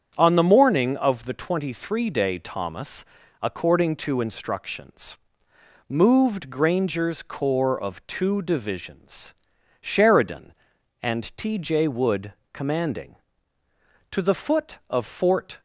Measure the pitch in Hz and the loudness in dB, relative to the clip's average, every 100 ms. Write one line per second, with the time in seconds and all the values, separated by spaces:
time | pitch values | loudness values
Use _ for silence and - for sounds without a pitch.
0 | _ - 170 175 175 214 269 160 123 139 | _ 4 4 6 6 8 6 4 0 0
1 | 139 123 117 120 - 170 143 117 - 220 | -2 -2 -6 -10 -4 -4 -4 -8 -6 -4
2 | 233 120 98 90 - - 87 82 143 - | -2 0 0 -2 -8 -6 -6 -6 -10 -12
3 | - _ _ _ 117 - 170 170 170 156 | -16 _ _ _ -6 -2 0 2 2 -2
4 | - 131 113 - - 98 - - 69 - | -2 -2 -2 -6 -6 -6 -6 -14 -16 -20
5 | - - _ _ _ _ _ _ _ 139 | -18 -20 _ _ _ _ _ _ _ 4
6 | 208 262 262 196 135 131 156 185 190 170 | 6 6 4 0 -8 0 0 2 -2 -2
7 | 165 160 - - 139 131 131 127 101 92 | -4 -4 -12 -4 -2 0 0 -2 -4 -8
8 | - - 185 202 175 156 104 92 - 67 | -14 -4 -2 -2 -2 -2 -2 -6 -8 -20
9 | 69 - - _ _ _ _ _ - - | _ -18 -18 _ _ _ _ _ -4 4
10 | 220 185 95 76 - _ _ _ _ _ | 6 6 4 -6 -16 _ _ _ _ _
11 | 120 113 - - 220 214 156 156 160 120 | -4 -4 -6 -8 -6 -6 -2 0 0 0
12 | 127 101 101 - _ - 139 156 170 90 | 0 0 -4 -18 _ -8 -4 -2 -4 -6
13 | 67 - _ _ _ _ _ _ _ _ | -12 -20 _ _ _ _ _ _ _ _
14 | _ - 180 190 - 311 - - _ 123 | _ -2 0 -2 0 -2 -2 -20 _ -4
15 | - - 180 185 - - | -4 -2 0 0 -4 -20